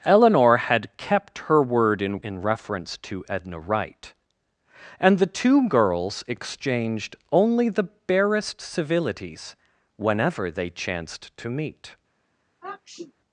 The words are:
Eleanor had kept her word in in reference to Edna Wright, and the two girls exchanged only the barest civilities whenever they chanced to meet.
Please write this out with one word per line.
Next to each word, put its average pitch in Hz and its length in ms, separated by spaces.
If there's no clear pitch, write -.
Eleanor 165 540
had 113 400
kept - 500
her 156 140
word 113 400
in 98 220
in 98 180
reference 104 560
to - 320
Edna 90 300
Wright, 92 560
and 190 200
the 185 80
two 254 420
girls 98 580
exchanged 113 880
only 233 380
the 196 200
barest 202 520
civilities 143 960
whenever 107 520
they 87 220
chanced - 640
to 117 140
meet. - 460